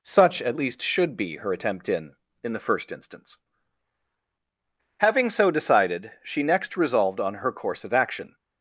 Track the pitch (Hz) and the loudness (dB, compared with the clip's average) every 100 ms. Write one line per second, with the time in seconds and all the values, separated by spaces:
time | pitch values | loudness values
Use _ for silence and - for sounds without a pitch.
0 | - - 180 - 160 151 135 - - - | 4 6 6 4 -4 -2 -4 -2 -2 0
1 | 175 107 92 76 104 90 113 92 - 87 | 0 -2 -6 -4 -4 -2 -2 -4 -2 -2
2 | 76 _ _ _ 120 110 - 98 - 82 | -4 _ _ _ -8 -6 -2 -2 -2 -12
3 | - - - - _ _ _ _ _ _ | -14 -16 -14 -16 _ _ _ _ _ _
4 | _ _ _ _ _ _ _ _ _ _ | _ _ _ _ _ _ _ _ _ _
5 | 214 247 247 - 196 156 - 113 95 87 | 2 4 0 2 2 2 4 4 4 -2
6 | 107 - - 156 143 185 - - 151 120 | -8 -18 -8 -4 0 0 -2 -2 2 2
7 | 98 95 98 104 127 - 104 87 98 120 | 0 -2 -6 -4 -6 -4 -6 -6 -2 0
8 | 120 - - _ _ _ | 0 -6 -12 _ _ _